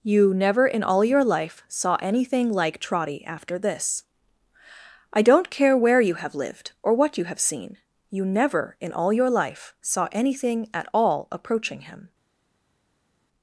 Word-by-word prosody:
You 205 Hz, -3 st, +4 dB
never 200 Hz, +7 st, +3 dB
in 225 Hz, -5 st, -2 dB
all 190 Hz, +1 st, +3 dB
your 275 Hz, +5 st, +4 dB
life 170 Hz, -9 st, -2 dB
saw 180 Hz, -1 st, 0 dB
anything 245 Hz, +4 st, 0 dB
like 170 Hz, -6 st, -1 dB
Trotty 155 Hz, -6 st, -4 dB
after 175 Hz, +2 st, -8 dB
this. 205 Hz, +2 st, -2 dB, 1.1 s
I 210 Hz, -, +4 dB
don't 285 Hz, +11 st, +6 dB
care 275 Hz, -1 st, +4 dB
where 245 Hz, 0 st, +5 dB
you 190 Hz, -8 st, +2 dB
have -, -, -9 dB
lived -, -, -8 dB
or 220 Hz, -, +2 dB
what 295 Hz, +5 st, +2 dB
you -, -, -2 dB
have -, -, -10 dB
seen; -, -, -1 dB, 0.3 s
you 195 Hz, -2 st, -4 dB
never 220 Hz, +10 st, -1 dB
in -, -, -9 dB
all 185 Hz, -, -1 dB
your 255 Hz, +4 st, +3 dB
life 240 Hz, -, -3 dB
saw -, -, -1 dB
anything 240 Hz, -1 st, -2 dB
at -, -, -5 dB
all 220 Hz, -1 st, +2 dB
approaching 225 Hz, -1 st, -5 dB
him! 195 Hz, -2 st, -19 dB
220 Hz, 160 wpm, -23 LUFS, 190-250 Hz, 1.1 s, don't